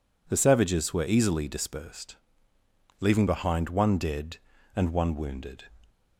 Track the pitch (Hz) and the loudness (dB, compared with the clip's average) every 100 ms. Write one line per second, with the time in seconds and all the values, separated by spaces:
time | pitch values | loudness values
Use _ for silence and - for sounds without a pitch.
0 | _ _ _ 98 135 127 95 87 - 90 | _ _ _ 2 4 4 4 0 -2 -4
1 | 80 113 107 80 71 - - 73 - - | 2 2 2 0 -4 -8 -8 -10 -12 -18
2 | - - _ _ _ _ _ _ _ _ | -18 -20 _ _ _ _ _ _ _ _
3 | 98 107 98 82 92 82 82 90 104 95 | 2 4 2 0 0 0 -2 0 2 2
4 | 82 73 78 - _ _ _ - 90 85 | -2 -4 -8 -16 _ _ _ -2 0 0
5 | 82 76 73 67 - 65 - - - _ | -2 -2 -6 -8 -12 -16 -20 -20 -20 _
6 | _ | _